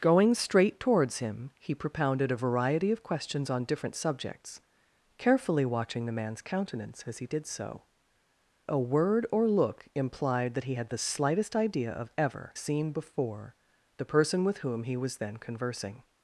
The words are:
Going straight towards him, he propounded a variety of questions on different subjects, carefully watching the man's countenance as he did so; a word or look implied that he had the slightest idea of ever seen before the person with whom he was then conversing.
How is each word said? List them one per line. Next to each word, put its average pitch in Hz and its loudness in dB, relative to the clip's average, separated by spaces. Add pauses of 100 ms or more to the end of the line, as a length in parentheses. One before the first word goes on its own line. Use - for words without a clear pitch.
Going 190 6
straight - 4
towards 170 2
him, 117 -6
he - -4
propounded 135 0
a 123 -2
variety 131 2
of 226 -2
questions 143 -4
on 123 -2
different 135 -4
subjects, - -6 (600)
carefully 220 4
watching 117 -2
the 117 -4
man's 110 -4
countenance 123 -6
as - -8
he 123 -8
did 151 -4
so; - -8 (840)
a 143 0
word 165 2
or 220 4
look 175 2
implied 123 0
that 131 -2
he 131 -4
had 120 -4
the 117 -4
slightest 160 0
idea 190 0
of - -8
ever 139 -2
seen 151 -2
before 117 -4 (440)
the 139 -4
person 156 4
with 196 0
whom 117 -4
he 127 -4
was 123 -4
then 104 -4
conversing. 117 -6 (220)